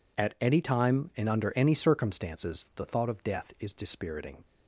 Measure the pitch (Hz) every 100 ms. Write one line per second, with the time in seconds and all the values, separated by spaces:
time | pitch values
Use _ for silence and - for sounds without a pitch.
0 | _ - 107 - 123 156 - 123 123 135
1 | 147 - 107 110 104 - 147 151 160 151
2 | 107 - 87 82 87 80 - - - 117
3 | 117 104 - 95 - - 101 - 101 -
4 | 85 78 69 67 - _